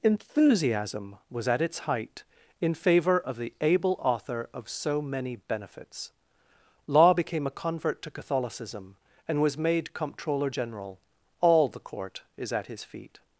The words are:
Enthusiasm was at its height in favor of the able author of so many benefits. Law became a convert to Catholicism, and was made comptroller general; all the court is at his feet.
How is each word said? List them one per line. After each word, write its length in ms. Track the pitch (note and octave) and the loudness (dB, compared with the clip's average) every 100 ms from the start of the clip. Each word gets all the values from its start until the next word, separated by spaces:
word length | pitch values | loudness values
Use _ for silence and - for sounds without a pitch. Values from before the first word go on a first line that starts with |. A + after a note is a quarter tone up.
Enthusiasm 1120 | A3 G#3+ - D4 D4+ G#3 C#3 G#2+ G#2 A2 G2 G2 _ | 4 2 0 4 4 6 2 0 -4 -8 -10 -16 _
was 180 | A#2+ A2+ | -4 0
at 140 | B2 | 0
its 180 | E3 - | 0 -4
height 440 | - B2 G#2+ - _ _ _ _ | -4 -2 -4 -12 _ _ _ _
in 140 | E3 | -2
favor 460 | E3 F#3 F3 E3 F3+ | 2 4 4 4 2
of 180 | D#3 A#2 | 0 -6
the 160 | A#2+ _ | -8 _
able 360 | D#3 F3 F#3 F#3 | 2 2 2 0
author 500 | C3 A#2 - A#2+ A#2 | 0 0 -4 -6 -6
of 140 | C3+ A2 | -10 -12
so 320 | - D3+ D3 | -6 -2 -2
many 360 | D3 C3+ B2+ | -2 -6 -6
benefits. 760 | A#2 - A2 G2+ - - - - _ _ _ _ _ _ _ - | -8 -6 -6 -6 -16 -18 -16 -16 _ _ _ _ _ _ _ 2
Law 260 | C#3+ F3 | 6 8
became 320 | F3 D#3+ E3 | 6 0 -4
a 60 | C#3 | -4
convert 500 | - E3+ E3 D#3+ - | -4 -6 -2 -4 -4
to 100 | D#3 | -10
Catholicism, 840 | - - C3+ B2 - A2+ G#2+ F#2+ G2 _ _ - | -14 -4 -2 -2 -8 -10 -10 -14 -20 _ _ -4
and 140 | D3 | 2
was 160 | D3+ C3+ | 2 2
made 360 | D#3+ E3+ - | 0 0 -2
comptroller 560 | - D3 - - C#3+ C#3+ | -8 -8 -6 -4 -2 -2
general; 520 | B2+ A#2 A2 G2 F#2 _ _ _ _ | -2 -6 -6 -10 -14 _ _ _ _
all 280 | E3+ E3 C#3 | 4 6 4
the 120 | - | -2
court 420 | - A2 F#2+ - _ - | -10 -8 -8 -10 _ -10
is 140 | A#2+ | -4
at 160 | A#2 G2+ | -4 -6
his 160 | A2 | -14
feet. 360 | - G#2+ G#2+ - _ | -12 -14 -16 -20 _